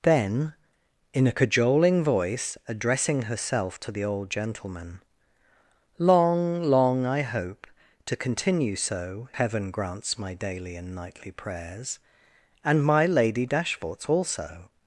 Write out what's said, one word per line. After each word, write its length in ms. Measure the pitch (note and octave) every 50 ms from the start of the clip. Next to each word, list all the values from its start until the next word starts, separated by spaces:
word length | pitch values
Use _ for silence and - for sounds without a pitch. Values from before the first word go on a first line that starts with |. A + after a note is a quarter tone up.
| -
Then, 520 | E3 D#3+ C3+ G#2+ F#2+ G#2 C3 D#3 D#3 - _ _ _ _ _ _ _ _ _ _ _ -
in 140 | C3+ C3
a 40 | B2
cajoling 760 | - - C3+ G#2+ - B2 A#2 B2 C3+ D3+ E3+ F3+ F3+ F3+ D#3
voice, 540 | D3+ B2 F#2+ F2 F2+ A2 - - - - - _
addressing 560 | - A#2 G#2+ G#2+ A#2 B2+ C3 - - D3+ C3+ A#2
herself 560 | G#2+ A#2 G#2+ - - C3+ A#2 F#2+ F#2 - -
to 100 | - -
the 120 | G2+ G#2 G2+
old 260 | G#2 G2+ G2 G2+ F#2+
gentleman 720 | - G#2 G#2+ A2+ A2 - - G2 F2+ F2 F2 F2 F2 F2+ _ _ _ _ _ _ _ _ _ _ _ _ _ _ _ _ _ _ _
'Long, 680 | - E3+ F3+ F#3 F3 E3+ E3+ E3+ F3 F3 E3+ E3+ E3+ E3+
long, 420 | D3 C3+ C3 B2+ B2+ B2+ C3 B2+
I 160 | B2+ C3+ C#3+
hope, 460 | C#3 A#2+ A2+ A#2 F2 F2+ G2+ _ - - _ _ _ _ _ _ _
to 100 | - B2+
continue 600 | - - B2+ A#2 - - G3 F#3 E3+ C#3 G#2+ G2
so, 520 | - - - G#2 F2+ F2 F2+ F#2+ G#2+ B2 - -
Heaven 360 | - B2+ A2 G#2+ G#2+ G2 F#2+
grants 480 | F2+ G#2+ G2+ F2+ F2+ G#2 - - -
my 160 | - G#2 F#2+ F#2
daily 420 | F#2 G#2+ G2 F#2 F#2 F2+ F2+ F2
and 200 | F2 F2 F2+ F#2
nightly 340 | F2+ F2 F2+ - - - G2
prayers, 680 | - - - G#2 F#2 E2+ E2+ E2 F2+ G#2 C3 - - - _ _ _ _ _ _ _ _ _ _ _ _ _
and 200 | D3+ D3+ D#3 C#3+
my 220 | D3+ D3+ D3+ D#3+
Lady 400 | F3+ F3 C#3 A#2 A2+ A2 A#2+ B2+
Dashfort's 640 | B2 C#3+ D#3 E3+ - - - - E2 E2+ _ - -
also. 600 | D3+ F3+ F3+ - - - D#2+ D#2 E2 E2+ F2 - _ _ _